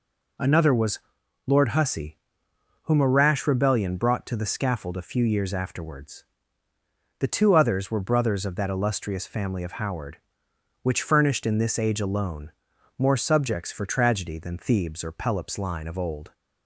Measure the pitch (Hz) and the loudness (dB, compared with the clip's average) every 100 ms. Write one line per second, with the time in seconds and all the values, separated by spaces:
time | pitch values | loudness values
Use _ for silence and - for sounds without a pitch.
0 | _ _ _ - 131 156 156 123 110 - | _ _ _ -2 2 4 6 4 2 -2
1 | _ _ _ _ - 139 135 139 147 - | _ _ _ _ 2 4 4 2 0 -2
2 | 76 _ _ _ _ _ _ _ - 151 | -8 _ _ _ _ _ _ _ 0 2
3 | 135 135 147 143 - 127 139 123 95 90 | 4 4 4 2 0 2 4 2 0 0
4 | 117 123 - 110 107 - 135 123 90 90 | 0 0 -2 -4 -4 -2 -2 -2 -4 -8
5 | - 123 117 104 95 95 90 - 80 71 | -4 0 2 2 0 -2 -4 -8 -10 -12
6 | 71 - _ _ _ _ _ _ _ _ | -14 -20 _ _ _ _ _ _ _ _
7 | _ _ 131 - 208 170 123 95 98 107 | _ _ -6 2 4 6 4 0 -2 -4
8 | 95 120 117 98 98 90 98 95 104 101 | 0 2 2 0 -2 -4 -2 0 -2 -2
9 | - 95 - 110 98 92 87 - 104 87 | -6 -6 -6 -6 -4 -4 -6 -6 -6 -6
10 | 71 - _ _ _ _ _ _ 131 123 | -10 -14 _ _ _ _ _ _ -2 -2
11 | - 151 147 127 113 107 113 - 110 107 | 2 4 4 2 0 0 0 0 0 0
12 | 98 101 95 78 73 _ _ _ _ - | 0 0 -2 -4 -12 _ _ _ _ -2
13 | 135 131 - 156 127 95 - - 101 - | 0 0 2 0 2 -4 -6 -8 -6 0
14 | 120 104 82 80 87 87 - 110 85 78 | 2 0 -4 -8 -8 -8 0 0 0 -6
15 | 82 - 123 98 80 - 95 82 78 90 | -10 -6 -4 -4 -4 -6 -4 -4 -6 -4
16 | 90 76 76 _ _ _ | -4 -6 -12 _ _ _